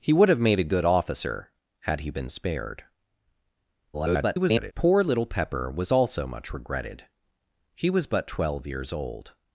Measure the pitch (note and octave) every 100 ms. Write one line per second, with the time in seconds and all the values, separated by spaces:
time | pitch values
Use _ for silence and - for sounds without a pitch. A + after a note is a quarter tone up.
0 | - D#3 G3+ C#3 A#2 G2 D#2+ F#2 E2+ F2+
1 | - - - G1+ - _ _ _ - D2+
2 | D2 C#2+ B1+ - F2+ D2+ A1 - - _
3 | _ _ _ _ _ _ _ _ _ D2+
4 | E3 F3+ - F#3 F3+ A2+ G2+ - E3+ G3
5 | F3+ A#2 A#2 - D#2+ C2+ B1+ D2 F#2 C3
6 | B2 - C2+ A1+ - C3+ - C3+ A2+ -
7 | - _ _ _ _ _ _ - F3 F#3
8 | - G2+ - - D#2+ D2 C#2+ C2+ C2 D#2+
9 | C2 A1 - _ _